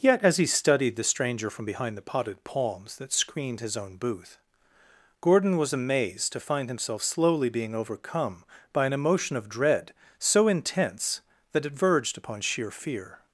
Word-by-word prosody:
Yet, 260 -5 +6
as 185 -2 +7
he 175 -4 +4
studied 140 -6 +4
the 115 - -4
stranger 120 -5 +1
from 110 +1 -11
behind 110 0 -5
the - - -15
potted - - -4
palms 100 +5 -4
that 135 0 -13
screened 130 -8 0
his 110 -2 -4
own 95 -2 -9
booth. 100 -5 -6 0.8
Gordon 190 +1 +5
was 150 -2 0
amazed 135 -1 0
to - - -6
find 140 -4 -3
himself 115 -3 -4
slowly 165 -7 +3
being 115 -1 -4
overcome 110 - -5 0.3
by 140 -2 +2
an 135 - 0
emotion 155 +1 +1
of 105 -4 -6
dread 140 +8 +1 0.3
so 210 +1 +6
intense 180 -8 0 0.3
that 155 -1 0
it 145 -2 -8
verged 155 -11 +3
upon 110 -3 -10
sheer 100 - -2
fear. - - -8
130 Hz, 170 wpm, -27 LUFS, 110-155 Hz, 0.8 s, as